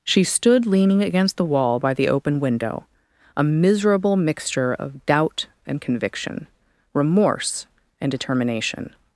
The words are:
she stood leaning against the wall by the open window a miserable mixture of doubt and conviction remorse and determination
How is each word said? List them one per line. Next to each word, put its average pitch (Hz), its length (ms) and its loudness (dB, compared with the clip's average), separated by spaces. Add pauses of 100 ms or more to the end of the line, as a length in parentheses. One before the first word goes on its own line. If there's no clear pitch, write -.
she - 200 2
stood 240 420 2
leaning 196 360 4
against 190 360 0
the 180 80 0
wall 131 340 0
by 135 140 0
the 131 160 0
open 143 300 0
window 117 460 -4 (520)
a 143 60 2
miserable 196 720 2
mixture 151 580 -2
of 139 320 -10
doubt 151 420 0 (180)
and 143 140 -6
conviction - 680 -6 (460)
remorse 156 760 0 (320)
and 139 120 -4
determination 123 840 -4 (200)